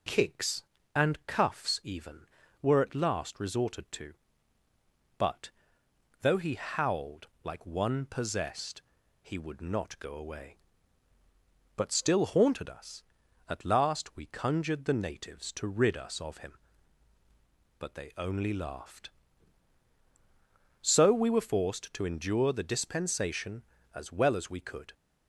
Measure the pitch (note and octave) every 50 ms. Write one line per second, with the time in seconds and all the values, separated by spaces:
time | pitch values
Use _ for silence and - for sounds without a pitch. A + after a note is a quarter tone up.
0 | _ - - - - - _ - - - - - _ _ _ _ _ _ _ C#3+
1 | D3+ D3+ D3+ - _ - - - F#3+ B2+ - - - - - - - A#2 F#2+ E2
2 | D#2+ D2+ D2+ D#2+ - _ _ _ _ _ _ _ - C3+ D3 C#3 C3 - - C#3
3 | E3+ E3 A2+ E2 - - - - G2+ F#2+ - A#2+ B2 A#2 - - - _ - -
4 | D#2 D2 D#2 _ _ _ _ _ _ _ _ _ _ _ _ _ _ _ _ _
5 | _ _ _ _ - D#2+ C2+ _ - - _ _ _ _ _ _ _ _ _ _
6 | _ _ _ _ - C3+ F3 F#3+ E3+ D#3+ B2 - - - - - D3+ C3 F#2+ D#2
7 | C#2 D2 D2 D#2 - - _ _ _ - E2 - - F#2 E2 F2+ G2+ A2+ C3 C3+
8 | C3+ - - B2+ A#2+ G#2+ G#2 G2+ E2 C#2 - - - - - - _ _ _ _
9 | _ _ _ _ _ - G#2 F2+ D#2 D#2 C#2+ C#2 D#2+ E2+ G2 G#2+ - - - _
10 | - C#2+ C#2+ D2+ D#2 D#2 D#2 D2 C#2 C#2 - _ _ _ _ _ _ _ _ _
11 | _ _ _ _ _ _ _ _ _ _ _ _ _ _ _ - G2+ - - -
12 | - - - G#3+ D3+ - - E3+ A3+ C#4+ - - - D2 C2 - - - - -
13 | _ _ _ _ _ _ _ _ _ - E2+ - - F2+ G#2 B2 C#3 D3+ D#3 -
14 | - - _ - D#2 - - - - B2 D3+ E3 D#3 D#3 D#3 C#3+ C#3 D3+ C#3 A#2
15 | G2 E2 C#2+ - - - D2 - - - - - - G#2 G2 G#2+ B2+ A2+ - -
16 | B1+ - - - E2+ D#2 D2 - - C#2+ - _ _ _ _ _ _ _ _ _
17 | _ _ _ _ _ _ _ _ _ _ _ _ _ _ _ _ D2+ D2 _ -
18 | C#2+ C#2+ - - F2 F#2 G2 G2 G2+ G#2+ G#2 F#2+ E2+ D2 C2+ C2 - - - -
19 | - - _ _ _ _ _ _ _ _ _ _ _ _ _ _ _ _ _ _
20 | _ _ _ _ _ _ _ _ _ _ _ _ _ _ _ _ - - - -
21 | D#3 G3 A#3+ A#3 A3+ A#3 A3+ A3+ - - - G2 F#2 F2+ G2+ - - - - -
22 | G2+ F2 E2+ D#2+ D#2+ G2 G#2 A2+ C3 C#3 C3+ A2 F2+ D#2+ A#2 - - _ - D#3+
23 | F3+ F3+ - - G#2 E2+ E2 - - F#2 G#2 A#2+ - _ _ _ _ _ - -
24 | - - E2+ F2 C3 C#3+ A#2 F#2 - - F2+ F2+ - - - C2+ C#2 - - _
25 | _ _ _ _ _